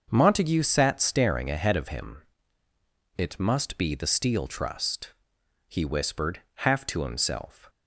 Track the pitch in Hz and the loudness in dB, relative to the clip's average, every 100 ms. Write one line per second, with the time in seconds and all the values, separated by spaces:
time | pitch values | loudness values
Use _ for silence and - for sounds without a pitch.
0 | - 113 175 208 160 160 151 - 135 - | 0 4 6 4 2 0 2 4 4 2
1 | - - 117 64 65 73 104 87 69 60 | 0 2 2 2 -2 0 2 0 -2 -10
2 | - - _ _ _ _ _ _ _ _ | -10 -16 _ _ _ _ _ _ _ _
3 | _ - 87 - 98 135 - - 85 69 | _ -6 -6 -2 0 0 -2 -2 -2 -2
4 | 85 - 127 110 67 - 73 76 - - | -2 0 0 0 -2 -4 -6 -4 -6 -6
5 | - _ _ _ _ _ _ - 73 73 | -12 _ _ _ _ _ _ -4 -2 -2
6 | 71 - 78 90 _ - 131 135 - 85 | -4 -2 -4 -4 _ -2 0 2 -2 -4
7 | 69 58 - 62 - - - _ | -4 -2 -4 -4 -10 -18 -20 _